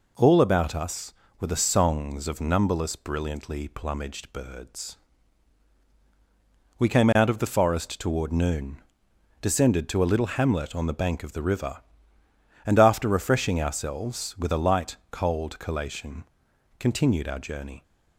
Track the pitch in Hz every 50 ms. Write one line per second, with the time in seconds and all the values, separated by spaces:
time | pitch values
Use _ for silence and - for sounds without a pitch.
0 | _ _ _ - 120 139 175 170 139 95 98 87 82 80 - 80 80 87 - -
1 | - - _ _ _ _ _ _ - 82 87 - - - - 104 90 85 78 76
2 | 73 71 69 71 71 80 78 - 80 76 87 98 104 92 90 82 80 78 - -
3 | _ - 76 76 76 76 76 73 - - 76 73 73 71 _ - - 76 73 71
4 | 71 69 - - - - - 69 64 65 64 62 64 65 _ - - - - _
5 | _ _ _ _ _ _ _ _ _ _ _ _ _ _ _ _ _ _ _ _
6 | _ _ _ _ _ _ _ _ _ _ _ _ _ _ _ _ 123 113 - 127
7 | 113 113 110 107 110 110 113 110 117 - - 104 92 85 85 82 - - - -
8 | - 90 80 80 80 73 80 85 87 87 85 76 67 69 67 - _ _ _ _
9 | _ _ _ _ _ _ _ _ - 104 - - 139 131 95 85 76 - - 95
10 | 90 87 98 110 120 101 - - 135 139 104 82 71 - - 87 82 80 76 -
11 | 90 90 82 - - 73 - 80 76 90 101 98 - 67 67 - _ _ _ _
12 | _ _ _ _ _ _ _ _ _ _ _ _ - 107 107 104 110 113 110 -
13 | - 110 101 90 - - 131 123 - - 90 82 78 71 - - - 76 71 73
14 | 107 120 120 - - - - 98 110 107 82 80 82 90 95 92 85 - - _
15 | _ _ - - 95 87 82 78 80 76 - - - - 80 76 73 71 - -
16 | - 76 73 80 - _ _ _ _ _ _ _ _ _ _ _ - 123 - -
17 | 151 139 101 80 71 71 69 67 67 - 76 71 71 69 67 67 _ _ _ _
18 | _ _ _